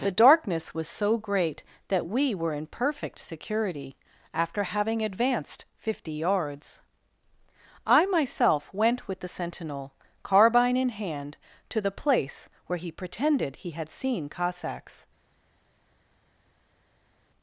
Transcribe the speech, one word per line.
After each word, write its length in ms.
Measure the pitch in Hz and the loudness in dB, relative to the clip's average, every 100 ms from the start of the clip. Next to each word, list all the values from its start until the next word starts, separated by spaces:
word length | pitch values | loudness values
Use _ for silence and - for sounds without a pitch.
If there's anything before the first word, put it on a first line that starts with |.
The 80 | 196 | -2
darkness 640 | 185 240 311 208 165 - | 6 8 8 4 -4 -2
was 160 | 165 160 | -6 -6
so 300 | - 208 220 | -2 0 0
great 420 | 208 196 165 - - - _ | 0 0 0 -2 -16 -20 _
that 180 | 185 156 | -2 0
we 260 | 233 285 | 0 0
were 220 | 190 165 | -2 -2
in 100 | 147 | -4
perfect 540 | 156 - 262 - 147 - | -6 -4 -4 -2 -8 -10
security 760 | - 156 - 214 208 156 139 - _ _ _ | -12 -12 -4 -2 -2 -4 -10 -14 _ _ _
after 300 | 160 165 - | -4 -2 -2
having 400 | 190 202 208 226 | -2 2 2 2
advanced 640 | 220 190 254 233 - - - _ | -2 0 0 0 -4 -14 -18 _
fifty 360 | - - - | -6 -4 -6
yards. 680 | 151 165 196 147 143 - - _ _ _ _ _ _ _ _ - - | -2 0 2 0 -6 -14 -20 _ _ _ _ _ _ _ _ -20 -14
I 220 | - 262 392 | 2 4 4
myself 680 | 359 262 - 226 147 - | 2 0 2 2 2 -2
went 340 | 196 220 247 - | 0 0 0 -6
with 120 | 190 | -8
the 80 | 180 | -8
sentinel, 640 | - 175 - 160 139 135 _ _ _ | -6 -6 -4 -6 -6 -8 _ _ _
carbine 540 | - 196 226 240 247 254 | 4 6 8 6 4 2
in 100 | 254 | 0
hand, 480 | 202 196 147 143 - - - _ | -2 -4 -4 -6 -12 -20 -20 _
to 140 | 220 | -2
the 100 | 196 | -2
place 560 | - 302 220 135 - - _ - | -2 2 2 0 -8 -18 _ -6
where 120 | 175 | -4
he 140 | 170 | -4
pretended 680 | - 185 - 294 285 143 139 | -8 -10 -2 2 2 0 -4
he 140 | 175 | -8
had 180 | 156 156 | -6 -8
seen 400 | - 262 226 143 | -4 -2 -2 -4
Cossacks. 760 | - 180 180 147 127 - - - _ _ _ _ _ _ _ _ _ _ _ _ _ _ _ _ _ _ _ _ _ _ _ | -4 -4 -4 -8 -8 -12 -20 -20 _ _ _ _ _ _ _ _ _ _ _ _ _ _ _ _ _ _ _ _ _ _ _